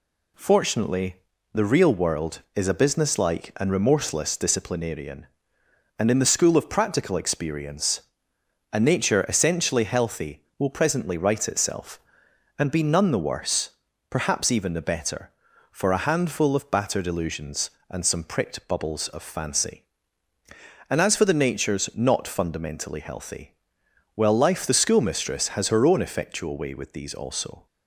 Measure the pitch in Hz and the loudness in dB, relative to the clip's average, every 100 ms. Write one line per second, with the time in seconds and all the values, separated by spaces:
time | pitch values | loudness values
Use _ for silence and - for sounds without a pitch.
0 | _ _ _ _ - 196 - 120 98 92 | _ _ _ _ 4 4 4 -2 -2 -2
1 | 92 - _ _ _ 107 104 143 180 95 | -4 -8 _ _ _ -2 4 6 6 4
2 | 85 76 80 - _ - 95 92 143 156 | 0 0 -4 -8 _ -2 -2 2 2 2
3 | 151 - 87 82 - - 98 95 110 147 | -2 0 0 0 -6 -4 -2 2 2 2
4 | - 78 76 - 90 95 - 87 82 73 | 0 -4 -4 -2 0 -2 -4 -6 -4 -6
5 | 71 69 - _ _ _ _ _ _ - | -10 -12 -18 _ _ _ _ _ _ -2
6 | 113 127 127 - 170 165 - - 220 151 | 2 4 2 4 6 6 2 -2 0 -2
7 | - 90 - - 82 73 71 71 - - | -2 -4 -2 -4 -4 -6 -8 -4 -4 -4
8 | _ _ _ _ _ _ _ 107 123 170 | _ _ _ _ _ _ _ 2 4 4
9 | - 101 - - 156 180 - 127 110 127 | 4 2 2 2 2 0 0 0 2 0
10 | 117 - 78 73 _ _ 139 - 156 135 | 0 -4 -10 -10 _ _ -4 0 0 0
11 | 95 87 95 110 - - - - - - | -2 0 0 0 -2 -2 -2 -4 -12 -20
12 | _ _ _ _ _ - 143 160 151 160 | _ _ _ _ _ -2 0 2 2 4
13 | 202 113 71 64 - - - _ _ _ | 4 2 0 -4 -2 -2 -4 _ _ _
14 | _ 127 - - - 117 92 82 76 82 | _ -2 0 0 0 0 0 -4 -2 -4
15 | - - - _ _ _ _ - 98 92 | -4 -8 -12 _ _ _ _ -2 0 2
16 | - 165 175 - 147 139 - 101 104 101 | 2 0 -2 0 2 2 0 -2 0 -4
17 | 90 85 82 - 73 71 - _ _ 92 | -2 -2 -4 -6 -8 -6 -8 _ _ -4
18 | - 87 82 - - - _ 87 78 78 | -2 -2 -4 -4 -4 -8 _ -4 -4 -6
19 | - 73 - - 78 71 - - _ _ | -8 -10 -12 -8 -4 -4 -4 -8 _ _
20 | _ _ _ _ _ - - - - 143 | _ _ _ _ _ -20 -20 -20 -2 0
21 | 196 - 196 156 131 104 - 98 - 107 | 2 4 4 4 2 0 -2 0 -2 0
22 | 123 120 - - 87 80 80 76 - 78 | 2 2 0 -4 -2 -4 -8 -8 -8 -10
23 | - 65 - - - _ _ _ _ _ | -10 -12 -12 -14 -16 _ _ _ _ _
24 | _ - 107 110 151 185 - - - 220 | _ 0 4 6 4 2 0 0 4 4
25 | 107 73 - 67 - - 98 110 143 180 | 4 -2 -6 -4 -4 -2 2 4 4 4
26 | 85 - - - 82 71 73 69 67 76 | 0 -4 -6 -8 -8 -6 -6 -8 -10 -10
27 | 71 - - - - - _ _ | -10 -10 -8 -8 -8 -12 _ _